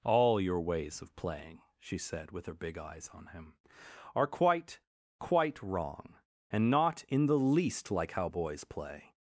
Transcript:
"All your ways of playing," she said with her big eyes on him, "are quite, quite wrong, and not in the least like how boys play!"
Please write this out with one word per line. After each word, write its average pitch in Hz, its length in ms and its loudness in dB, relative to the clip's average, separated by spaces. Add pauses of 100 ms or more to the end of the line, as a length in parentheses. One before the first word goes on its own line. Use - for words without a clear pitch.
"All 117 380 6
your 90 200 2
ways 82 400 -2
of - 140 -18
playing," 80 460 -8 (160)
she - 220 -8
said 78 320 -10
with 87 160 -10
her 82 80 -10
big 82 240 -8
eyes 78 340 -12
on 87 140 -18
him, - 320 -18 (560)
"are 139 140 2
quite, 175 500 2 (400)
quite 160 420 2
wrong, 90 540 -4 (340)
and 110 220 2
not 156 380 2
in 143 180 2
the 147 120 4
least 139 520 2
like 85 220 0
how 90 160 -2
boys 80 380 -4
play!" 73 500 -12 (100)